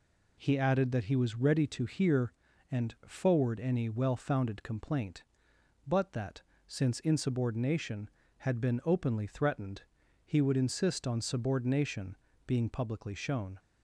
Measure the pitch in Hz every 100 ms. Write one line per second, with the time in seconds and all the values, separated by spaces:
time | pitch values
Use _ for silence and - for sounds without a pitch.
0 | _ _ _ _ - 139 135 131 131 127
1 | 95 135 123 113 139 156 147 - 120 -
2 | 185 139 120 _ _ _ _ 127 117 -
3 | - - 190 170 123 110 127 123 113 110
4 | 131 123 - 135 123 101 - 110 - 147
5 | 98 - _ _ _ _ _ _ 139 180
6 | 185 113 98 - _ _ _ - 131 120
7 | 160 156 143 127 123 113 127 165 - 107
8 | 104 _ _ _ 135 120 127 120 160 180
9 | 139 110 104 - 143 - 98 98 _ _
10 | _ _ _ 151 139 135 127 - 185 -
11 | 131 117 - 127 123 135 123 139 143 -
12 | 95 95 _ _ - 123 117 - 113 110
13 | 107 101 - 135 95 95 _ _